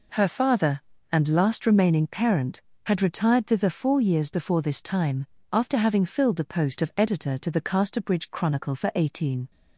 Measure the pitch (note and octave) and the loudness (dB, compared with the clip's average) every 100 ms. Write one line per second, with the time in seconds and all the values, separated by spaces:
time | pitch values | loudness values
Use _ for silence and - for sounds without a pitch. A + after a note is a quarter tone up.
0 | _ - G3 - C4 A#3+ D3+ C#3+ - - | _ -2 0 0 0 2 0 -2 -8 -20
1 | _ D#3+ D3+ D#3+ G3+ A3+ A#3 G#3 F#3 D#3+ | _ 0 2 2 2 0 2 4 4 2
2 | D#3 - A#3 F3 B2+ - _ - - G3+ | 0 -2 0 0 -2 -6 _ -16 -4 0
3 | F#3+ - A3+ B3 A3 G#3+ F#3+ - C4 C#4 | 0 0 2 2 2 0 0 0 -2 2
4 | G#3 D#3+ D3+ F#3 - E3+ D3+ C#3+ - F#3+ | 2 0 0 -4 -2 0 0 -4 -2 -2
5 | D#3 C3+ C#3 - _ G#3+ A#3+ B3+ A3 G3+ | 0 -2 -6 -16 _ -4 0 0 2 2
6 | F3+ - C4+ E3 D3+ E3+ C#3+ - D#3 - | 0 0 0 0 -4 -2 -2 -2 -4 0
7 | A3 F#3+ C#3 C3 - D#3 - F#3+ G3+ A#3+ | 0 0 -4 -4 -2 -4 -2 -2 0 -4
8 | - F3 - - E3 C#3+ - C3+ G3 - | -2 -4 -4 -4 -2 -2 -4 -4 -4 -2
9 | D#3 - D3 B2+ B2+ _ _ | -2 -2 -4 -4 -8 _ _